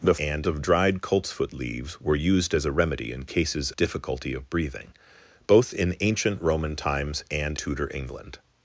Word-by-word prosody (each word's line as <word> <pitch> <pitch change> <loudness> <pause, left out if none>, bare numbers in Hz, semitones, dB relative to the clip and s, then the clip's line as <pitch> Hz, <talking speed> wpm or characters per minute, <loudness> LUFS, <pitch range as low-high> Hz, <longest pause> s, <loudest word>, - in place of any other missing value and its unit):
The - - +6
and 75 0 -2
of 75 -3 -1
dried 95 +5 +4
coltsfoot 95 -1 -1
leaves - - -7
were 75 - +2
used 90 +3 +2
as - - +3
a - - 0
remedy - - 0
in 65 +2 -9
cases - - -1
difficulty 65 - -2
of 65 +1 -9
breathing, 80 -5 -4 0.5
both 120 +2 +7
in 90 -1 -1
ancient 105 -1 +1
Roman 80 -1 0
times 75 0 -2
and 75 0 -2
Tudor 70 -1 -4
England. 65 -2 -10
75 Hz, 165 wpm, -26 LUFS, 70-90 Hz, 0.5 s, both